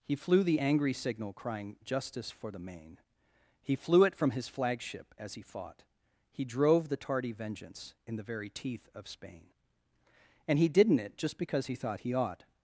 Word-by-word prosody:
He 145 - -1
flew 180 +7 +4
the 165 -4 +3
angry 140 -1 +3
signal 110 -6 -5
crying 105 -2 -8
justice 130 0 -5
for 110 - -11
the 100 - -13
Maine, 85 -3 -15 0.6
He 135 - 0
flew 170 +7 +7
it 195 - +3
from 150 -4 +2
his 130 -2 -5
flagship 125 -4 -5
as - - -10
he - - -12
fought. - - -13 0.5
He 135 - -5
drove 150 +6 +4
the 140 - -1
tardy 130 -3 -3
vengeance 110 -2 -10
in 115 - -6
the 110 - -7
very 105 -1 -7
teeth 120 +1 -8
of - - -14
Spain, - - -15 1.0
And 150 - +4
he 165 +2 +6
didn't 195 - +7
it 105 -2 -10
just 155 -2 -4
because 145 -6 -2
he 130 - -4
thought 125 - -5
he 125 0 -4
ought. 120 -9 -2
130 Hz, 190 wpm, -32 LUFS, 110-145 Hz, 1.0 s, flew